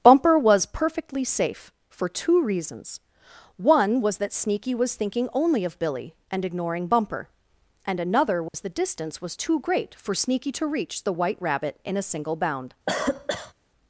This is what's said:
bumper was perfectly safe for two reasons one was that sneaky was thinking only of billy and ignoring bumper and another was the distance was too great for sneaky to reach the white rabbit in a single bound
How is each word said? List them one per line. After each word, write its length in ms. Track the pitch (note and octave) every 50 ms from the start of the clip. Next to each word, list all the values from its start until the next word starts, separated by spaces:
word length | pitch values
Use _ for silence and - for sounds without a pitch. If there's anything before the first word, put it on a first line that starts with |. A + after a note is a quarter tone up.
| _
bumper 360 | A#3+ C4 C#4 - E4+ D#4+ D#4
was 260 | B3+ A3 G#3 G3 -
perfectly 580 | _ - - D#4 D#4+ - - - - C4+ C4+ C4
safe 480 | - - - F3+ C3+ F#3+ - - - _ _ _
for 220 | _ _ - F#3 F3
two 320 | - - - - E4+ F4+
reasons 600 | D#4 A3 G3 F3 D#3+ - B2+ A2 - - - - _ _ _ _ _ - - - - _ _
one 440 | - F3+ B3+ D#4+ C#4 G3+ G3 A#3 C4
was 160 | G#3+ G#3+ G3
that 160 | - G3+ G3 -
sneaky 400 | - - G#3+ G#3 G#3 - B3+ B3+
was 220 | A3+ B3 A#3+ -
thinking 340 | - G#3+ G3+ - A#3+ B3 A#3+
only 320 | - C4 D#4+ E4+ D#4 A3+ F3+
of 140 | E3+ -
billy 380 | _ E3 D#3 C3+ B2 A2+ D#3 _ _ _ _
and 120 | F#3+ F#3+ F3+
ignoring 440 | F3+ F3 F3 E3+ E3 E3+ F3 F3+
bumper 420 | E3+ A#3+ A#3 A3 - D#3+ A#2 - _ _ _ _ _ _ _ _ _ _ _ _
and 140 | G3 F#3+ F3+
another 420 | E3+ F3+ G3 C4 D#4 A3+ F#3 F3
was 200 | E3 - - -
the 100 | - F#3+
distance 500 | E3 - F#4 F4+ - - D#3+ D#3+ - -
was 160 | F3 F3 -
too 240 | - - - D#4+ D4
great 340 | - E4+ F#4 - - - - -
for 120 | _ - F#3+
sneaky 380 | - - B3+ B3+ B3+ - C#4+
to 140 | B3 - D#4
reach 380 | D4+ D4+ C4+ F3 - - - _
the 80 | G#3
white 240 | F3+ D#3+ F3 F3+ A3 -
rabbit 380 | F3+ D#3+ C#3+ C#3 - C#3+ - _ _
in 140 | G3+ F#3
a 40 | G3+
single 360 | F#3+ - - D3+ D3 D3+ E3
bound 360 | D#3+ F3 D#3+ C#3+ C3 B2+ B2 - _ _ - - - - - - - - - - - - - _ _ _ _ _ _ _